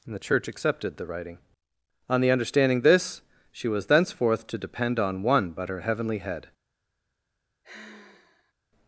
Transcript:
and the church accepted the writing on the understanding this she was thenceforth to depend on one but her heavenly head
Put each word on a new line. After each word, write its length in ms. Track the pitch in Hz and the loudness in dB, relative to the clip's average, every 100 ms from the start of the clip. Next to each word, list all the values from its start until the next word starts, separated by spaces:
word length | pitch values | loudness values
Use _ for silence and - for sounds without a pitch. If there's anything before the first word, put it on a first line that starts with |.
and 100 | - | -10
the 40 | 104 | -10
church 280 | - 139 - | 0 0 0
accepted 500 | - 156 - 101 76 | -4 -4 -2 -6 -8
the 80 | |
writing 320 | 87 87 85 85 _ _ _ _ _ _ - | -8 -8 -10 -14 _ _ _ _ _ _ -2
on 120 | 127 | 2
the 100 | 127 | 2
understanding 500 | 127 117 143 135 123 | 2 2 2 4 4
this 400 | 135 180 - - _ _ _ | 6 6 4 -12 _ _ _
she 160 | - 120 | -6 -2
was 200 | 104 - | -2 4
thenceforth 580 | 151 180 - 117 110 - | 2 2 0 0 0 -2
to 100 | 110 | -8
depend 420 | 92 - 120 117 | -8 -4 -2 0
on 240 | 98 95 | -2 0
one 280 | 104 135 90 | 2 2 0
but 180 | 82 92 | -6 -6
her 120 | 92 | -4
heavenly 380 | 110 110 113 107 | -4 -2 -2 -4
head 280 | 95 80 - _ _ _ _ _ _ _ _ _ _ _ - 208 214 208 202 202 _ _ _ _ _ _ | -6 -8 -10 _ _ _ _ _ _ _ _ _ _ _ -20 -20 -18 -20 -20 -20 _ _ _ _ _ _